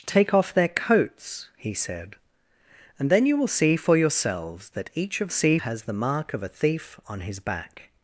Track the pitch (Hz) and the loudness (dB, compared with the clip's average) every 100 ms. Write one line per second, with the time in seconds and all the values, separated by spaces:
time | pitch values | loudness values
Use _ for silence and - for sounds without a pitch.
0 | - 196 202 196 180 - 175 - - 220 | 2 2 4 4 4 2 0 -2 2 2
1 | 131 _ - - - _ 110 101 - 87 | 2 _ -16 -16 -18 _ -8 -6 -8 -8
2 | 87 - _ _ _ _ _ - - _ | -12 -18 _ _ _ _ _ -20 -20 _
3 | 139 190 269 294 262 - 156 160 - 165 | 2 4 4 2 0 2 2 2 4 4
4 | 156 - 113 90 82 87 - - - - | 4 0 -2 -4 -8 -12 -12 -12 -8 -6
5 | 196 - 190 - 156 160 120 113 110 104 | -6 -6 -4 0 2 2 0 -8 -6 -4
6 | 123 147 151 120 95 - 151 156 - - | -2 -2 -4 -8 -8 -2 -2 -2 -10 -20
7 | - 101 90 98 - 90 80 - - _ | -12 -10 -8 -8 -6 -6 -8 -20 -20 _